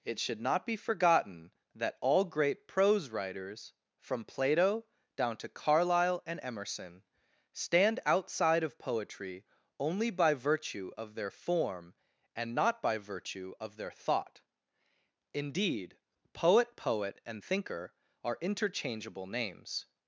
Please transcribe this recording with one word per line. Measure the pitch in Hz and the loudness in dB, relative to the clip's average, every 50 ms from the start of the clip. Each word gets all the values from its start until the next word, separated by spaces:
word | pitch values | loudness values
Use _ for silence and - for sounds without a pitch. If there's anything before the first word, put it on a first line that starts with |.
| _ | _
It | 127 117 | -4 -4
should | - - - 117 107 | -4 -4 -4 -4 -2
not | 117 127 151 185 - | 0 0 0 0 0
be | - 226 | -2 -6
forgotten | 202 - - 220 165 180 170 165 151 - 104 90 82 82 87 _ _ _ _ _ | -4 -2 -4 0 4 6 6 6 6 4 0 -12 -14 -16 -20 _ _ _ _ _
that | 117 117 110 - _ | -4 -4 -4 -4 _
all | - 131 147 185 196 | 2 4 4 4 2
great | 170 - 151 147 143 139 - _ | 2 0 0 2 2 0 -4 _
prose | - - 185 196 202 214 208 156 123 | -4 2 4 4 4 4 2 0 -2
writers, | 110 107 98 95 92 95 95 95 107 113 - - _ _ _ _ _ _ | -4 -4 -4 -4 -4 -6 -8 -8 -10 -12 -14 -18 _ _ _ _ _ _
from | _ - 131 120 110 | _ -4 -4 -4 -4
Plato | - - - 135 135 151 160 180 196 208 226 - _ _ _ _ _ _ | -8 -4 0 2 2 4 4 4 4 2 0 -6 _ _ _ _ _ _
down | - 127 120 113 | -2 -2 -2 -2
to | - - 113 | -6 -10 -12
Carlyle | _ - - 151 151 160 180 175 175 175 175 180 180 175 _ | _ -4 2 4 4 4 4 4 4 4 4 2 0 -2 _
and | 165 170 170 - | -8 -8 -6 -6
Emerson, | 127 117 104 101 - - - 98 87 87 95 _ _ _ _ _ _ _ _ _ _ _ | -6 -6 -6 -6 -8 -8 -10 -10 -12 -14 -20 _ _ _ _ _ _ _ _ _ _ _
stand | - - - - 175 190 214 226 196 - | -10 -4 2 4 4 4 4 2 0 2
outside | 147 160 190 180 - - - 185 160 165 170 160 | 2 2 2 2 -4 -2 0 2 4 4 4 2
of | 143 - _ | -2 -6 _
poetry | - 139 120 113 104 - - - 101 92 90 92 _ _ _ _ _ _ _ - | -4 -2 -2 -2 -2 -4 -10 -10 -8 -8 -8 -10 _ _ _ _ _ _ _ -4
only | 139 156 175 202 226 240 | -2 -2 0 0 -2 -2
by | 190 170 175 156 151 | 2 4 4 4 4
virtue | 127 117 143 156 151 - - - 104 95 92 - | 2 2 0 0 0 0 -8 -8 -6 -8 -8 -8
of | - 113 107 107 | -10 -12 -10 -8
their | 110 104 98 | -6 -6 -6
form | - - - - 175 170 147 110 95 90 85 85 _ _ _ _ _ _ _ _ _ | -8 -6 -2 0 0 0 0 -2 -4 -8 -12 -16 _ _ _ _ _ _ _ _ _
and | 117 117 117 117 | -8 -6 -4 0
not | 143 170 226 226 - | 2 2 2 0 0
by | - 120 113 | 0 0 0
virtue | 107 101 101 101 90 _ - - 98 92 95 - _ | 0 -4 -8 -10 -8 _ -8 -8 -8 -8 -10 -10 _
of | 113 107 101 | -12 -12 -8
their | 107 101 92 | -8 -10 -10
thought; | - - - - 147 110 - - _ - _ _ _ _ _ _ _ _ _ _ _ _ _ _ _ _ _ _ - | -10 -6 -2 0 0 0 0 -4 _ -20 _ _ _ _ _ _ _ _ _ _ _ _ _ _ _ _ _ _ -8
indeed, | 147 147 147 131 175 214 190 135 107 92 85 - _ _ _ _ _ _ _ _ | -6 -6 -4 -2 -2 0 0 -2 -4 -6 -10 -14 _ _ _ _ _ _ _ _
poet | - - 170 196 233 240 - _ | 2 4 6 6 6 4 2 _
poet | - - 135 117 107 101 98 - - _ | -4 -2 -2 0 0 -2 -4 -6 -8 _
and | 117 113 104 | -10 -10 -10
thinker | - - 190 202 190 - 90 85 90 90 _ _ _ _ _ _ | -4 -2 -2 -2 -2 -6 -8 -8 -8 -10 _ _ _ _ _ _
are | - 120 117 - | -4 -4 -4 -2
interchangeable | 160 190 208 - 214 196 - - - 139 113 110 101 110 87 98 95 | -2 -4 -2 -2 -2 -4 -4 -4 -6 -4 -6 -6 -8 -10 -8 -10 -8
names. | 95 104 123 117 101 87 92 98 - - - - _ _ _ _ | -6 -4 -4 -4 -6 -8 -12 -14 -10 -10 -10 -10 _ _ _ _